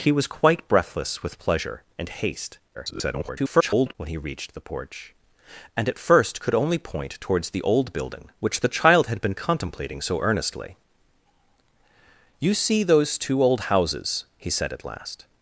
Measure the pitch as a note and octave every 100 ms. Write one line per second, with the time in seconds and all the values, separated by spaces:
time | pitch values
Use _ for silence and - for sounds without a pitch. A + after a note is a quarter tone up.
0 | D3+ D3 - - D#3 E3+ _ G2 - -
1 | C#2 - - - - D#2+ - A1+ _ -
2 | F2 - G2+ - - - _ A#1+ - -
3 | C#2+ C2+ - C2+ C3+ E3 - A2 C3 -
4 | D#2+ D#2+ D2 C2+ - - - C#2+ C2+ -
5 | - _ _ _ - - - - A2+ -
6 | - E3+ A2+ - - A2+ D3 E3+ - D2+
7 | C#2 - - F2+ E2 F#2 - A#2+ B2 -
8 | B1+ - - _ A2 - B2 - D#3+ E3+
9 | A#2 A2+ G2+ G2 - E3 F2 - C#2 C#2
10 | - F2 G2+ G2+ - - - - _ _
11 | _ _ _ _ _ _ _ _ _ _
12 | _ _ _ _ D#3+ G#3 - G#3+ F#3 D#3
13 | D3 - - C3+ B2+ B2 - G2 E2+ C#2
14 | G1+ - - _ F2+ - C#2 C2 B1+ -
15 | - - - _